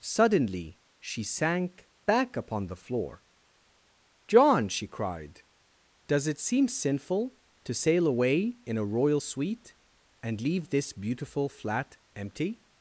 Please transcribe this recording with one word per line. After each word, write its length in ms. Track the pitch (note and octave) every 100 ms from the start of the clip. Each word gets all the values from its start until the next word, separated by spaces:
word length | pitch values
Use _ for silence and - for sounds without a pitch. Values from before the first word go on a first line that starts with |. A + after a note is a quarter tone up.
Suddenly 760 | - - A3+ G3+ A2+ F#2 E2 - _ _
she 240 | - -
sank 640 | G#2 - D#3 F3 F3+ - - _ -
back 280 | A3+ B3+
upon 320 | - - A2 F#2
the 80 |
floor. 480 | F2+ - B2 D2+ A1 _ _ _ _ _ _ _ _ _ _ -
"John!" 400 | A3 D4 G3 G2+
she 180 | - G2
cried, 560 | - G2+ E2+ D2+ - _ _ _ _ _ _ -
"does 220 | C#3+ C#3+
it 100 | D3
seem 300 | - B3 B3+
sinful 680 | - C#3 C#3 - F#3 B3+ _ _ _
to 100 | -
sail 320 | B2 D#3+ F3 E3
away 520 | B2 B2+ D3+ A3 A#3+
in 140 | - A2+
a 60 |
'royal 360 | G2+ A2+ C#3+ D3
suite' 560 | - C3 E3 A3+ - _ _ _ _ _
and 180 | A2+ G#2+
leave 280 | B2+ F3+ D#3
this 240 | C#3+ C#3+
beautiful 560 | - G2+ B2 C#3+ C#3+ C#3+
flat 480 | - G#2+ A2+ C#3+ - _
empty?" 460 | - G2+ - E3+ A#3+ _ _